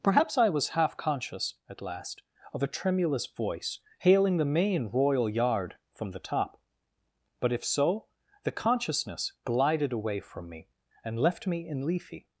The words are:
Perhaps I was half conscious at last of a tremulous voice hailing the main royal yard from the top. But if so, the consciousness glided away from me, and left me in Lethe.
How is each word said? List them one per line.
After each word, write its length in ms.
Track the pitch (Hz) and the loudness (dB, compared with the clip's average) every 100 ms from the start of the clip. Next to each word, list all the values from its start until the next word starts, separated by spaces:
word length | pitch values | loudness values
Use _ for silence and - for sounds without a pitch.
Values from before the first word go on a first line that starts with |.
Perhaps 340 | - 190 320 269 | 4 4 2 2
I 120 | 226 | 4
was 200 | 151 - | 2 0
half 280 | 165 160 - | 0 0 0
conscious 580 | 160 139 - 95 - - _ | -2 -2 -4 -8 -8 -10 _
at 120 | 98 | -10
last 420 | 95 87 - - _ _ - | -8 -8 -10 -14 _ _ -10
of 100 | 127 | -4
a 40 | 139 | -4
tremulous 600 | - 190 185 170 131 - | -2 0 2 2 0 -4
voice 520 | - 104 82 - - _ _ | -4 -2 -2 -6 -10 _ _
hailing 380 | - 196 196 180 | 6 6 6 2
the 80 | |
main 440 | 143 151 202 180 110 | 2 2 2 0 0
royal 400 | 120 139 135 113 | 2 2 4 2
yard 460 | 107 123 110 90 - _ | 2 2 2 -2 -8 _
from 180 | - 104 | -8 -6
the 80 | 90 | -6
top. 400 | - 143 - - _ _ _ _ _ _ _ _ | -4 -2 -2 -6 _ _ _ _ _ _ _ _
But 140 | 123 | -2
if 100 | 120 | -2
so, 420 | - - 147 214 _ _ _ _ | -2 2 2 0 _ _ _ _
the 80 | - | -6
consciousness 840 | - 220 247 - 147 - 85 - _ | -2 0 0 0 -4 -4 -8 -8 _
glided 480 | - 120 139 160 139 | -2 2 2 2 0
away 260 | 120 107 101 | -2 -2 -4
from 300 | - 95 85 | -6 -12 -10
me, 180 | 80 - _ _ _ | -12 -16 _ _ _
and 140 | 113 113 | -6 2
left 260 | 151 - | 0 0
me 220 | 190 170 175 | -4 -4 -4
in 180 | 139 | -4
Lethe. 380 | 139 180 - - _ _ | -2 -2 -6 -16 _ _